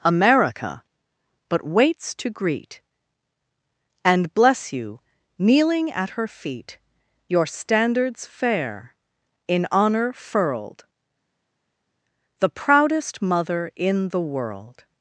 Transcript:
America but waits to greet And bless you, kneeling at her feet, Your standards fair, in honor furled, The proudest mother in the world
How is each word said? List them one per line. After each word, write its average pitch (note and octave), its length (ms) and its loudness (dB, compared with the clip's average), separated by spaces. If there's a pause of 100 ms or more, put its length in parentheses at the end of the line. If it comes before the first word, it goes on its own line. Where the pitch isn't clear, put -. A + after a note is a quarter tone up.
America E3+ 760 2 (640)
but - 180 -2
waits A#3 500 0
to - 160 -8
greet F3 500 -6 (1200)
And F3+ 300 2
bless B3 400 4
you, A2+ 260 -8 (380)
kneeling D#4 540 2
at F#3+ 200 -6
her A3+ 160 -6
feet, - 520 -12 (480)
Your F3 180 2
standards A#3 800 -2
fair, C3 680 -4 (520)
in F3 240 0
honor G#3+ 400 2
furled, C#3 760 -4 (1500)
The F#3+ 100 2
proudest D4 720 2
mother E3+ 540 -2
in F#3+ 340 0
the F3+ 120 -2
world A#2+ 640 -8 (160)